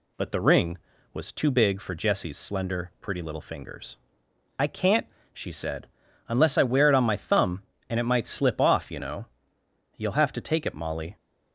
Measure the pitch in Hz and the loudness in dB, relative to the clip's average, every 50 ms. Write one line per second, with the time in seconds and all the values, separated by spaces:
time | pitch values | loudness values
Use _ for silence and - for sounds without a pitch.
0 | _ _ _ - 98 - - 92 92 127 175 143 90 85 82 - _ _ _ _ | _ _ _ -6 -6 -4 -2 2 4 6 6 6 4 0 -4 -8 _ _ _ _
1 | _ _ _ - - - - - - 147 127 127 113 101 98 98 - - 92 80 | _ _ _ -8 -8 -8 -6 -2 0 2 4 4 4 4 2 -2 -4 -8 -6 -2
2 | - 107 101 - - 82 71 - - - 101 95 95 90 95 90 87 87 _ _ | 0 0 0 0 -2 -4 -2 0 0 0 0 0 -2 -2 -2 -4 -6 -8 _ _
3 | - - 95 87 82 80 76 78 - - 80 73 67 - - - - - - _ | -8 -6 -6 -4 -4 -6 -6 -8 -8 -8 -10 -10 -10 -12 -12 -12 -12 -14 -14 _
4 | _ _ _ _ _ _ _ _ _ _ _ - 139 151 - - - 185 208 226 | _ _ _ _ _ _ _ _ _ _ _ -4 -4 -4 -2 0 2 2 2 2
5 | - _ _ _ _ _ _ - - 90 78 - - 78 71 65 - - _ _ | -2 _ _ _ _ _ _ -10 -8 -6 -4 -4 -2 -2 -4 -6 -10 -14 _ _
6 | _ _ _ _ _ - 117 123 151 151 - 170 143 117 123 135 147 147 139 131 | _ _ _ _ _ -2 2 2 4 4 4 2 2 2 4 4 4 4 4 4
7 | 123 113 107 - - - 196 190 127 92 90 98 - _ _ _ _ _ 120 117 | 4 2 0 -2 0 0 2 2 2 0 -2 -6 -8 _ _ _ _ _ -2 -2
8 | 120 120 127 123 - - - - 143 127 - - - 165 143 92 - - 82 73 | 0 0 0 0 2 0 0 2 2 0 2 2 2 4 2 2 0 -6 -8 -8
9 | 71 69 73 90 117 _ _ _ _ _ _ _ _ _ _ _ _ _ _ - | -6 -6 -6 -8 -10 _ _ _ _ _ _ _ _ _ _ _ _ _ _ -4
10 | 107 104 92 143 151 131 - 120 - - 156 165 - - - - 82 80 80 82 | -4 -2 2 2 0 2 0 -6 -2 -2 -2 -2 -2 -4 -6 -4 -4 -4 -4 -4
11 | 80 87 101 _ _ _ _ _ _ _ | -6 -8 -10 _ _ _ _ _ _ _